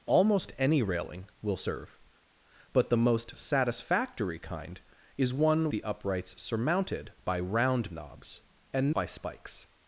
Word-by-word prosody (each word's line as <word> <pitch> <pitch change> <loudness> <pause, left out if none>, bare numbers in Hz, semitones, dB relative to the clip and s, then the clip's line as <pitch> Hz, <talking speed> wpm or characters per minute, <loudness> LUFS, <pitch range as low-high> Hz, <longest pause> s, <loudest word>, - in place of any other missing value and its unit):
Almost 200 0 +4
any 135 +2 +4
railing 95 -1 -3
will 100 -3 -1
serve, - - -5 0.7
but - - +4
the 120 - +4
most 115 0 +2
satisfactory 130 - +1
kind 80 +1 -10 0.4
is 130 -2 +2
one 155 +2 +3
the 105 - -2
uprights 95 -3 -4
surmounted 160 - -1
by 90 -1 -1
round 115 +2 +1
knobs, 75 -4 -11 0.3
and 135 +2 +2
by - - 0
spikes. - - -6
115 Hz, 130 wpm, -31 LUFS, 95-140 Hz, 0.7 s, Almost